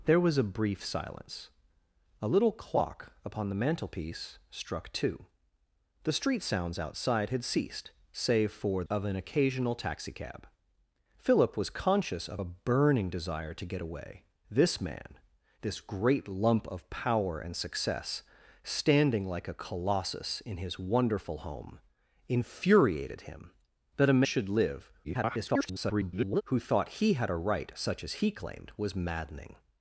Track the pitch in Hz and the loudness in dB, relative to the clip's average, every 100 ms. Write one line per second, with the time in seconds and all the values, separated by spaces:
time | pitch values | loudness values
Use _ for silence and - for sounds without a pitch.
0 | - 170 175 143 107 92 107 95 - - | 6 6 6 4 0 2 0 0 -4 -6
1 | - - - - - _ _ _ _ _ | -6 -10 -14 -16 -18 _ _ _ _ _
2 | _ _ 107 180 226 226 - - - - | _ _ 2 4 4 0 -2 0 0 -6
3 | - _ - 110 101 98 127 165 98 - | -18 _ -8 -4 -2 0 0 0 -4 -6
4 | 80 - - - _ - - 82 - - | -8 -8 -12 -16 _ -14 -8 -8 -6 -2
5 | 120 - - _ _ _ _ _ _ _ | -2 -4 -14 _ _ _ _ _ _ _
6 | - 147 269 247 - 98 87 85 76 - | -4 -2 0 -2 0 -2 -2 -4 -6 -4
7 | - 113 104 127 - - - - - _ | 0 0 0 -2 0 -2 -2 -8 -16 _
8 | _ - - 113 107 - 104 95 90 107 | _ -6 2 4 2 0 -2 0 0 -2
9 | 101 95 - 156 135 127 123 120 87 76 | 0 -4 -2 2 2 2 -2 -2 -4 -6
10 | - 71 - - - _ _ _ _ _ | -10 -10 -12 -12 -18 _ _ _ _ _
11 | _ _ - 233 117 - 95 - - 202 | _ _ 4 6 6 2 -4 0 2 2
12 | - 87 - 101 90 90 - 127 147 131 | 0 -6 -6 -6 -6 -4 2 6 6 4
13 | 92 87 85 78 78 76 90 92 82 80 | 2 -4 -4 -4 -6 -8 -6 -6 -6 -8
14 | - - _ _ _ 107 170 - 80 57 | -12 -16 _ _ _ 4 4 2 -6 -6
15 | - - _ _ _ _ 107 - - 98 | -14 -20 _ _ _ _ -6 -6 -8 0
16 | 117 139 - 95 110 113 - 90 _ - | 2 2 -2 2 4 4 0 -10 _ -6
17 | 127 113 95 80 87 87 87 - - 76 | 0 0 0 -4 -6 -8 -8 -4 -4 -4
18 | - - _ - - - - - - 143 | -6 -12 _ -20 -20 -18 -8 0 4 6
19 | 147 113 95 87 - 82 - 92 92 98 | 6 2 -2 -6 -6 -10 -8 -4 0 0
20 | 92 - - - - 90 95 - 92 120 | 0 -8 -8 -10 -8 -6 -6 -6 0 2
21 | 123 101 - 78 78 69 - - _ _ | 4 0 -2 -6 -6 -8 -10 -16 _ _
22 | _ _ - 123 117 - 180 208 127 76 | _ _ 0 0 0 -2 6 8 8 2
23 | - - - - - _ _ _ _ - | -6 -10 -12 -14 -16 _ _ _ _ 2
24 | 139 131 135 135 98 104 87 69 - _ | 6 6 4 2 0 2 2 -2 -14 _
25 | 73 117 110 113 - 123 - 92 98 104 | -6 -2 -2 -2 0 0 0 -2 0 0
26 | 92 92 98 120 - 127 - 110 - - | 0 -2 0 0 0 -2 2 0 2 0
27 | 214 151 104 85 90 98 - - - - | 2 2 0 0 0 -2 -4 -6 -4 -4
28 | - - 214 208 - - - - 104 90 | -6 -2 -2 -2 -10 -10 -14 -6 -4 -2
29 | 87 82 78 76 62 - _ _ | -2 -4 -6 -10 -14 -18 _ _